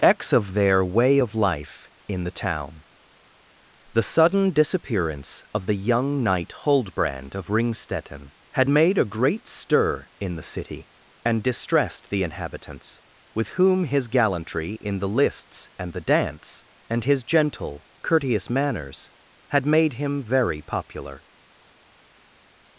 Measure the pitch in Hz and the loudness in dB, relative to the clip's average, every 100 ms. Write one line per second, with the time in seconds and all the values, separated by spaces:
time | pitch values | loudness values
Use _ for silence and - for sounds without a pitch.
0 | 165 208 - 131 101 95 98 95 92 98 | 4 4 2 2 2 2 4 4 4 4
1 | 127 139 117 110 98 76 76 - - _ | 4 4 2 2 2 0 -6 -16 -20 _
2 | - 95 87 - 101 76 71 78 - _ | -6 -4 -4 -4 -4 -4 -8 -14 -20 _
3 | _ _ _ _ _ _ _ _ - 113 | _ _ _ _ _ _ _ _ -2 -2
4 | - - 165 196 196 151 151 175 - 107 | 0 4 4 4 2 2 2 0 -2 -2
5 | 82 73 - - - 104 92 101 101 117 | 0 -4 -8 -10 -6 -6 -2 -2 0 0
6 | 139 143 113 92 85 - - 143 101 - | 0 0 0 0 -2 -4 2 2 0 -2
7 | 80 67 69 98 90 107 120 113 - 87 | -2 -2 -8 -8 -2 0 0 -2 -4 -6
8 | - 71 71 _ _ - 131 147 165 190 | -6 -14 -14 _ _ 0 2 4 4 4
9 | 113 104 131 214 - - - 147 90 69 | 0 2 0 0 -4 -6 2 2 2 -2
10 | - _ 95 85 - - 80 73 - _ | -8 _ -6 -4 -4 -6 -6 -10 -12 _
11 | _ _ 120 113 123 120 - 160 110 - | _ _ -2 0 0 -2 0 0 0 -6
12 | - 101 87 76 82 78 - 69 - - | -4 -2 -2 -4 -8 -8 -12 -10 -10 -10
13 | _ _ _ 110 113 - 190 185 156 139 | _ _ _ -4 -2 2 4 4 2 0
14 | 120 123 107 90 82 82 82 110 104 98 | 2 2 2 0 -4 -4 -4 -6 -4 -2
15 | 98 113 143 - - - - - 90 90 | 0 2 0 0 -8 -8 -8 -8 -6 -4
16 | 82 156 98 76 - - - _ _ 117 | 0 0 0 -4 -6 -6 -12 _ _ -2
17 | 127 139 - 165 151 - 80 73 _ _ | 2 0 2 2 2 -2 -8 -8 _ _
18 | - 160 135 107 - 127 143 101 69 - | 0 0 2 -2 0 -2 0 -4 -8 -8
19 | - _ _ _ _ 143 131 156 160 120 | -10 _ _ _ _ -2 2 2 2 0
20 | 143 143 110 131 101 76 - 101 - 78 | -4 -4 0 0 2 -2 -4 -6 -6 -10
21 | 69 67 _ _ _ _ _ _ _ _ | -10 -14 _ _ _ _ _ _ _ _
22 | _ _ _ _ _ _ _ | _ _ _ _ _ _ _